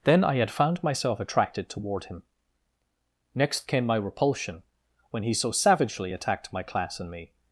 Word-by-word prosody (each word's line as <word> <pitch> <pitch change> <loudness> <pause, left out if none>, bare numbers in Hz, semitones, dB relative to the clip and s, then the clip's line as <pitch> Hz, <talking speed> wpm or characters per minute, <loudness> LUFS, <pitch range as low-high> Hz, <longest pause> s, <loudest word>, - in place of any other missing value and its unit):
Then 165 +6 +7
I 140 - +2
had 115 -2 +2
found 160 +5 +1
myself 150 -5 0
attracted - - 0
toward 100 -2 -6
him. 85 -2 -14 1.1
Next 140 +2 +1
came 130 -5 +1
my 115 -1 +2
repulsion, 110 +6 -1 0.5
when 115 -3 -5
he 115 0 0
so 115 +2 +1
savagely 125 - +3
attacked 90 - -4
my - - -4
class - - -4
and 85 - -9
me. 85 -1 -13
115 Hz, 170 wpm, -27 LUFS, 100-140 Hz, 1.1 s, Then